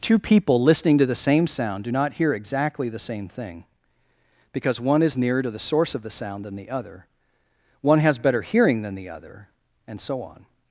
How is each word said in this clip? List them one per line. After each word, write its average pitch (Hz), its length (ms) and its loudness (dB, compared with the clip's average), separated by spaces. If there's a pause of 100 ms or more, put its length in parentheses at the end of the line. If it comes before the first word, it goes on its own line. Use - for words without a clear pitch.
Two 226 160 4
people 180 440 4
listening 151 360 4
to 139 80 6
the 123 100 -2
same 151 300 2
sound 104 380 -4
do 120 80 -6
not 135 220 -2
hear 156 200 0
exactly 135 560 -4
the 110 100 -10
same 104 280 -8
thing, 90 380 -12 (840)
because 127 300 -2
one 143 220 2
is 147 120 0
nearer 127 280 0
to 123 80 -4
the 107 80 -10
source 160 340 -2
of 123 80 -6
the 110 80 -12
sound 101 340 -10
than 101 120 -10
the 98 160 -12
other, 95 340 -10 (760)
one 151 180 6
has 151 180 4
better 123 240 2
hearing 151 400 2
than 104 140 -8
the 95 140 -12
other, 85 400 -16 (380)
and 107 140 -12
so 131 220 -6
on. - 220 -18 (240)